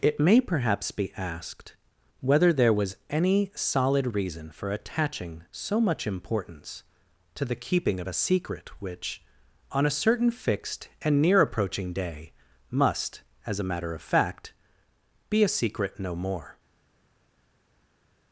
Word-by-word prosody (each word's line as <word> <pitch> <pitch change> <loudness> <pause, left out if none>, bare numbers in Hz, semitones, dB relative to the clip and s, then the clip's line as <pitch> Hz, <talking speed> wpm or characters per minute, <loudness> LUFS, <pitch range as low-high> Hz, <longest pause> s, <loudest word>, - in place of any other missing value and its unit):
It 150 - +2
may 185 +11 +8
perhaps 125 - 0
be 100 -2 -4
asked 85 -3 -8 0.5
whether 150 +7 +6
there 125 -7 +5
was 100 -1 -1 0.2
any 190 +6 +2
solid 135 - +1
reason 85 -6 -3
for 100 +5 -6
attaching 100 - -4
so 210 - -2
much 180 - +1
importance 90 -5 -6 0.5
to 140 - -3
the 125 -2 -2
keeping 120 - 0
of 90 - -7
a 95 - -5
secret 185 -1 0
which 90 -3 -6 0.5
on 140 +1 +3
a 145 -1 +1
certain 235 +7 +4
fixed 235 +2 -3
and 145 -2 +3
near 185 +6 +6
approaching 95 -3 0
day 85 -4 -6 0.4
must, - - +1 0.2
as 100 - -3
a 100 - -2
matter 85 -2 -3
of 80 - -9
fact, - - 0 0.8
be 215 0 +4
a 210 - +6
secret 105 - -1
no 95 -2 -4
more. 90 -2 -5
110 Hz, 140 wpm, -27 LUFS, 95-155 Hz, 0.8 s, may